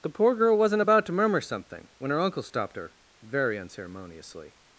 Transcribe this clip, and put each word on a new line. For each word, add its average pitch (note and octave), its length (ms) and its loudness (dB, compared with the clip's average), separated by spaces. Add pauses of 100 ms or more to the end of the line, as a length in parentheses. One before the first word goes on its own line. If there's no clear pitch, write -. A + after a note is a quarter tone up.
The D#3 60 -6
poor G#3+ 260 2
girl A3+ 220 4
wasn't G#3+ 240 4
about G#3 280 4
to - 40 -6
murmur F#3+ 300 2
something, E2+ 560 -10
when C3+ 120 -6
her D3 100 0
uncle F#3 220 -2
stopped - 360 -6
her, E2 180 -12 (260)
very A2+ 360 -2
unceremoniously. F2 960 -14 (220)